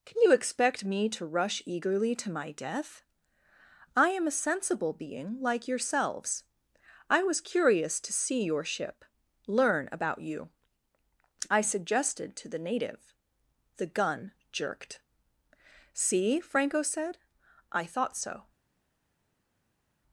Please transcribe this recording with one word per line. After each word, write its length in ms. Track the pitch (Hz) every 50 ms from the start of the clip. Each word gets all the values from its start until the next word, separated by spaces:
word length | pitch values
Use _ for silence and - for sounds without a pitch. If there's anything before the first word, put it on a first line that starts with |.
| _
Can 160 | - - 453
you 100 | 480 370
expect 520 | 269 - - - - - 247 247 - - 202
me 260 | 196 196 196 214 220
to 160 | 214 - 180
rush 360 | 156 156 175 185 208 - - -
eagerly 500 | - 175 170 - 190 190 196 220 233 240
to 160 | 240 - 208
my 200 | 165 156 143 -
death? 520 | 147 - 135 139 175 262 302 - - - _ _ _ _ _ _ _ _ _ _ _ _ - - - - - _ _
I 140 | 247 294 349
am 180 | 381 381 330
a 100 | 311 285
sensible 560 | - - 302 339 381 - - 370 - 180 160 156
being 460 | - 165 143 - - 185 196 226 262
like 280 | 262 240 240 240 240
yourselves. 800 | - 254 240 - - - 285 220 151 - - - - - - _ _ _ _ _ _ _ _ _ - - - - _
I 140 | 262 330 381
was 180 | 381 320 -
curious 580 | - - - 359 349 262 208 170 156 160 - -
to 120 | - - -
see 300 | - - - 269 254 208
your 200 | 160 156 147 160
ship, 420 | - - - - - - _ - _ _ _ _ _ _ _ _
learn 420 | - 196 233 262 240 180 151 135 -
about 300 | - 175 165 160 - -
you. 280 | 160 156 151 - 151 165 _ _ _ _ _ _ _ _ _ _ _ _ _ _ _ _ _ _ - -
I 120 | 202 214
suggested 760 | 214 - - 196 170 - 208 247 277 - - - - 190 -
to 100 | - -
the 120 | - - 160
native" 540 | 165 175 226 240 156 - - - _ _ _ _ _ _ _ _ _ _ _ _ _ _ _
The 80 | - 185
gun 480 | 165 _ - 202 170 147 123 - 196 _ _ _ _
jerked. 500 | - - 147 - - _ - _ - - _ _ _ _ _ _ _ _ _ _ _ _ _ - - - - _ _
"See," 460 | - - - 214 185 190 214 262 359
Franco 440 | - - - 269 277 285 302 302 294
said. 340 | - - 311 311 339 359 _ _ _ _ _ _ _ _ - _ _
"I 140 | - 175 175
thought 300 | 170 - 254 247 - -
so." 300 | - - - - - - _ _ _ _ _ _ _ _ _ _ _ _ _ _ _ _ _ _ _ _ _ _ _ _ _ _ _ _ _ _ _ _ _